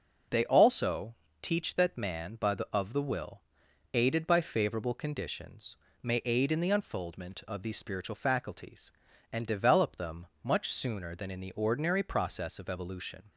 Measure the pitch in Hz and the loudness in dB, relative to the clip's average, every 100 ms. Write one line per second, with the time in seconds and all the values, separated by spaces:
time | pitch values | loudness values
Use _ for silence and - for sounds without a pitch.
0 | _ _ _ 113 117 135 226 - 98 82 | _ _ _ 0 6 8 8 6 0 -2
1 | 110 - _ _ - 165 - - 180 - | -6 -12 _ _ -2 0 0 0 0 0
2 | 101 82 85 110 104 101 - 104 98 135 | -4 -4 -6 0 0 0 0 0 0 -2
3 | 143 92 73 98 _ _ _ _ _ 120 | -2 -2 -4 -12 _ _ _ _ _ 2
4 | 123 156 160 170 160 113 104 110 120 - | 4 2 2 2 2 0 0 0 -2 -2
5 | 151 139 85 - 82 98 - - _ _ | -4 -4 -6 -8 -12 -14 -16 -18 _ _
6 | 120 120 123 120 139 160 175 208 - 101 | -2 0 2 2 2 2 2 0 0 -6
7 | 85 90 90 98 - 101 107 107 - 95 | -4 -8 -10 -10 -8 -6 -4 -4 -4 -6
8 | - 107 135 127 - - - 107 - _ | -6 -2 0 0 -2 -10 -14 -10 -12 _
9 | _ - _ 113 113 101 117 170 165 - | _ -20 _ -6 -2 4 6 6 4 -2
10 | 85 82 87 _ 117 190 - - 127 107 | -6 -6 -14 _ 0 0 0 -2 -2 -2
11 | 85 85 95 92 95 - 107 123 160 190 | -6 -6 -6 -6 -6 0 0 2 0 0
12 | 196 117 87 - 82 - 92 90 90 92 | 0 0 0 -2 -2 -4 -4 -4 -4 -6
13 | - - 104 | -8 -12 -18